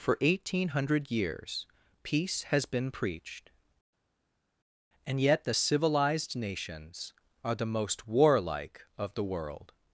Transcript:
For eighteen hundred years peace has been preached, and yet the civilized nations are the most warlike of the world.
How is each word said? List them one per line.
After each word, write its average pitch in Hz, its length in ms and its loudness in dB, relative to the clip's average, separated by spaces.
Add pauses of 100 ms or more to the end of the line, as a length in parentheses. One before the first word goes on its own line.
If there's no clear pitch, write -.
For - 180 2
eighteen 180 500 0
hundred 143 440 0
years - 540 -4 (380)
peace - 400 -2
has 143 200 2
been 131 260 -2
preached, - 600 -6 (1600)
and 135 120 -2
yet 139 280 4
the 117 100 0
civilized 151 840 2
nations 87 800 -8 (300)
are 117 120 0
the 110 120 -2
most 110 400 -2
warlike 107 720 4 (160)
of 101 160 -4
the 101 100 -2
world. 82 520 -6 (180)